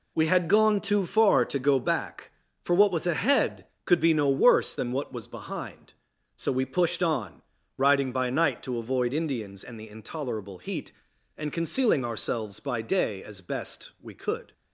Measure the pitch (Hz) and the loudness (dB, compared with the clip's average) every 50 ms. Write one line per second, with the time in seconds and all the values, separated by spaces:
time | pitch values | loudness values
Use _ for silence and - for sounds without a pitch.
0 | _ _ _ 165 160 156 180 180 170 160 196 220 214 214 214 196 - - 202 208 | _ _ _ 0 2 4 4 2 4 4 4 4 4 4 2 2 2 2 2 2
1 | 185 - - 214 220 202 165 135 120 - - 135 127 143 139 131 - 170 170 147 | 0 0 2 4 4 6 6 4 2 2 -2 0 2 2 2 2 2 0 -2 -2
2 | 104 85 - - - - _ _ _ _ _ _ _ - 175 175 208 196 180 165 | -4 -8 -14 -18 -20 -20 _ _ _ _ _ _ _ 0 4 4 4 4 2 -2
3 | - 175 156 127 147 233 285 233 147 107 101 98 - _ _ _ _ - 180 143 | -2 -2 -2 0 0 2 2 2 2 -2 -4 -10 -20 _ _ _ _ 2 2 4
4 | 151 170 160 156 147 139 135 139 214 247 202 131 110 - - - 127 120 123 135 | 4 2 4 4 4 2 2 6 6 6 6 6 2 0 -2 -2 -2 0 -2 -2
5 | 143 - 127 120 107 - - 107 - - 196 175 131 104 80 - - - _ _ | -4 -4 -8 -8 -8 -8 -12 -12 -8 -8 -8 -6 -8 -8 -12 -16 -20 -20 _ _
6 | _ _ _ _ _ _ _ - - 147 131 127 131 131 - 180 180 160 - - | _ _ _ _ _ _ _ -4 -2 0 0 0 -2 0 0 0 0 0 0 0
7 | 180 165 156 123 104 87 - - _ _ _ _ _ _ _ - 131 139 143 139 | 0 0 0 -2 -2 -8 -14 -20 _ _ _ _ _ _ _ 0 2 4 4 2
8 | 135 131 110 127 127 123 127 151 165 151 120 - - 131 123 117 113 117 131 127 | 0 -2 -2 -2 -2 0 0 2 0 0 0 -4 -6 -4 -4 -4 -2 0 0 0
9 | 123 123 131 160 165 156 135 117 104 98 98 98 - - 120 110 110 104 104 110 | 0 0 0 -2 -2 -2 -2 -4 -4 -6 -8 -10 -10 -10 -10 -10 -10 -10 -12 -12
10 | 110 - - 160 143 127 113 110 92 101 95 90 - 190 196 147 - - _ _ | -12 -10 -8 -6 -4 -4 -4 -4 -6 -8 -10 -8 -6 -6 -6 -6 -6 -8 _ _
11 | _ _ _ _ _ _ _ - 156 151 - 165 165 - - 262 262 233 175 135 | _ _ _ _ _ _ _ -8 -6 -4 -2 -2 -2 0 0 2 4 2 2 2
12 | 123 120 113 113 - - 127 117 110 104 98 - _ 143 123 117 113 113 185 196 | 0 -4 -4 -4 -2 -2 -2 -2 -4 -6 -10 -8 _ -4 -4 -4 -2 -2 0 0
13 | 151 117 104 95 - 110 104 98 90 - 135 123 95 - - - - - _ _ | 0 0 -4 -6 -10 -12 -14 -14 -8 -6 -6 -6 -4 -6 -8 -10 -12 -16 _ _
14 | - 110 98 - - - 170 95 - _ _ _ _ _ | -14 -14 -14 -6 -4 -4 -4 -4 -6 _ _ _ _ _